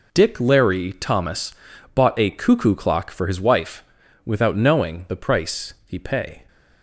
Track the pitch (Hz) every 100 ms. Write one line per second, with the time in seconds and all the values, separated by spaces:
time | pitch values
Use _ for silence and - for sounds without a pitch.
0 | _ - 220 - 123 139 117 92 90 -
1 | - 107 85 - - - - - - -
2 | 123 - 104 - - 240 113 95 - 82
3 | - - 90 90 104 110 82 - _ _
4 | _ _ - 107 113 92 127 156 87 85
5 | 90 92 - 113 80 - - - _ -
6 | - 131 - - _ _ _ _